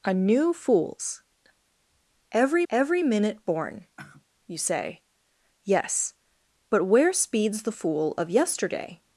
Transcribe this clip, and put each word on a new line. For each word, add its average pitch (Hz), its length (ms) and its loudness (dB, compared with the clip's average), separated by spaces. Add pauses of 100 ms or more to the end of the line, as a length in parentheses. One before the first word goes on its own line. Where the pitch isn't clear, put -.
A 190 120 0
new 226 360 2
Fool's - 680 0 (1080)
every 277 380 2
every 294 340 0
minute 214 420 0
born, 160 420 -6 (600)
you 170 120 -12
say; - 460 -6 (600)
Yes, - 480 -2 (580)
but 190 140 2
where 269 300 4
speeds 214 480 -2
the 220 100 -4
Fool 156 440 -2
of 170 180 -4
Yesterday? - 720 -2 (140)